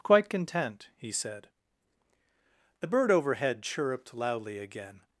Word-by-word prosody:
"Quite 205 Hz, 0 st, +8 dB
content," 170 Hz, -, -3 dB
he 115 Hz, -, -11 dB
said. 105 Hz, 0 st, -4 dB, 1.3 s
The -, -, -5 dB
bird 255 Hz, -2 st, +4 dB
overhead 135 Hz, -, +2 dB
chirruped 130 Hz, 0 st, -3 dB
loudly 115 Hz, -3 st, -4 dB
again. 100 Hz, -1 st, -12 dB
120 Hz, 115 wpm, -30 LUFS, 105-170 Hz, 1.3 s, Quite